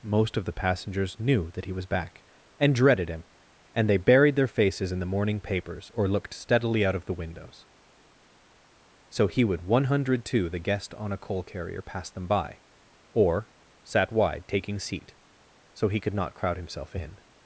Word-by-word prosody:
Most 110 Hz, +1 st, +1 dB
of 110 Hz, -, -2 dB
the 110 Hz, -, -5 dB
passengers 95 Hz, +1 st, -2 dB
knew 110 Hz, -9 st, +1 dB
that 90 Hz, +1 st, -8 dB
he 95 Hz, -, -8 dB
was 95 Hz, 0 st, -6 dB
back, -, -, -4 dB, 0.3 s
and 145 Hz, 0 st, +5 dB
dreaded 125 Hz, -9 st, +5 dB
him, 80 Hz, 0 st, -9 dB, 0.5 s
and 110 Hz, -2 st, +2 dB
they 100 Hz, -, +6 dB
buried 130 Hz, +9 st, +7 dB
their 135 Hz, -1 st, +4 dB
faces 100 Hz, -5 st, +1 dB
in 90 Hz, -, -3 dB
the 90 Hz, -, -3 dB
morning 100 Hz, +3 st, -1 dB
papers 95 Hz, -2 st, -6 dB
or 100 Hz, -, +1 dB
looked 100 Hz, +1 st, -2 dB
steadily 115 Hz, -3 st, +2 dB
out 95 Hz, 0 st, +2 dB
of 90 Hz, -2 st, -6 dB
the 95 Hz, -, -3 dB
windows, 85 Hz, -2 st, -12 dB, 1.4 s
so -, -, +2 dB
he 125 Hz, -, +2 dB
would 95 Hz, -7 st, 0 dB
one 115 Hz, +9 st, +3 dB
hundred 130 Hz, -3 st, +1 dB
two 105 Hz, -9 st, 0 dB
THE 90 Hz, +1 st, -5 dB
GUEST 100 Hz, +3 st, -3 dB
ON 105 Hz, -1 st, -7 dB
A 100 Hz, -, -5 dB
COAL 95 Hz, -2 st, -5 dB
CARRIER -, -, -9 dB
pass -, -, -9 dB
them 90 Hz, -, -10 dB
by, 100 Hz, +1 st, -1 dB, 0.5 s
or -, -, +3 dB, 0.3 s
sat -, -, +1 dB
wide, 85 Hz, +2 st, +1 dB
taking 100 Hz, +1 st, -3 dB
seat, 100 Hz, -, -7 dB, 0.6 s
so 110 Hz, -, 0 dB
he 110 Hz, +2 st, -1 dB
could 100 Hz, -, -4 dB
not 100 Hz, -3 st, -3 dB
crowd 90 Hz, -1 st, -2 dB
himself 85 Hz, -2 st, -11 dB
in. -, -, -9 dB
100 Hz, 190 wpm, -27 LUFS, 90-115 Hz, 1.4 s, buried